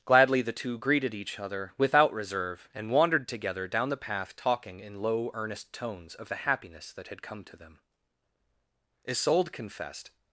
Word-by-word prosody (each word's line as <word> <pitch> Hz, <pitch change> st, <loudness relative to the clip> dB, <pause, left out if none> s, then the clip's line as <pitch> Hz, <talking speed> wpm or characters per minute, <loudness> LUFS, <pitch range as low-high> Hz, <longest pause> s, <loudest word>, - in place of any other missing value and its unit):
Gladly 130 Hz, 0 st, +8 dB
the 115 Hz, -1 st, -4 dB
two 120 Hz, -2 st, -5 dB
greeted 135 Hz, -1 st, +2 dB
each 100 Hz, 0 st, -7 dB
other, 95 Hz, -2 st, -7 dB
without 150 Hz, +3 st, +6 dB
reserve, 95 Hz, -4 st, -5 dB
and 110 Hz, +1 st, -8 dB
wandered 155 Hz, -1 st, +5 dB
together 95 Hz, -5 st, -4 dB
down 125 Hz, +8 st, 0 dB
the 140 Hz, -, -1 dB
path 100 Hz, -6 st, -6 dB
talking 120 Hz, -8 st, -2 dB
in 100 Hz, 0 st, -13 dB
low 115 Hz, +1 st, 0 dB
earnest 110 Hz, -2 st, -7 dB
tones 100 Hz, -9 st, -9 dB
of -, -, -14 dB
the -, -, -6 dB
happiness -, -, -2 dB
that -, -, -14 dB
had -, -, -13 dB
come 105 Hz, -2 st, -11 dB
to 80 Hz, -, -19 dB
them. 80 Hz, -2 st, -22 dB, 1.3 s
Isolde 175 Hz, 0 st, +2 dB
confessed 110 Hz, -5 st, -10 dB
110 Hz, 170 wpm, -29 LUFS, 100-130 Hz, 1.3 s, Gladly